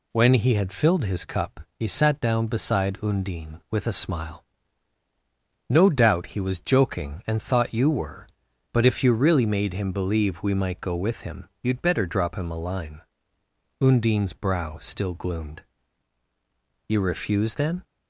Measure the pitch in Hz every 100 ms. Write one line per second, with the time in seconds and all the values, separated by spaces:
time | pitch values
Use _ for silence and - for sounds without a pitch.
0 | _ 113 120 127 113 104 95 - 156 180
1 | 101 92 - 98 85 - - _ 110 -
2 | 151 147 117 113 113 113 - 104 95 95
3 | 107 101 95 85 78 80 _ 107 - 98
4 | - 82 78 78 _ _ _ _ _ _
5 | _ _ _ _ _ _ _ 135 190 131
6 | 113 87 - 107 95 92 - 131 135 -
7 | 73 76 - 110 - 123 120 110 139 131
8 | 76 - - _ _ _ _ 117 120 -
9 | 127 113 147 156 113 101 101 98 98 95
10 | 95 110 101 87 101 98 92 90 95 87
11 | 101 117 87 78 - _ 123 123 170 156
12 | 92 104 87 - 85 82 87 95 78 76
13 | _ _ _ _ _ _ _ _ 131 127
14 | 110 107 98 - 98 92 82 78 - -
15 | 95 82 90 82 76 76 _ _ _ _
16 | _ _ _ _ _ _ _ _ - 107
17 | 95 82 - 104 110 - 147 180 - _